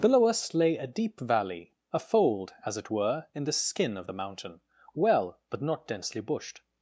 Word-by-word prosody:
Below 235 +2 +8
us 230 -5 +1
lay 165 -1 +5
a 135 - -6
deep 220 - -3
valley, 100 -9 -1 0.2
a - - +2
fold, 95 -3 +2
as 105 - -3
it 105 - -8
were, 110 +9 0
in 145 -2 -5
the 150 - -1
skin 110 -7 +1
of 90 - -11
the - - -7
mountain, 95 -2 -9 0.3
well 90 -1 +3
but - - -6
not 155 +2 -3
densely 100 -6 -4
bushed. - - -6
115 Hz, 195 wpm, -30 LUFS, 95-160 Hz, 0.3 s, Below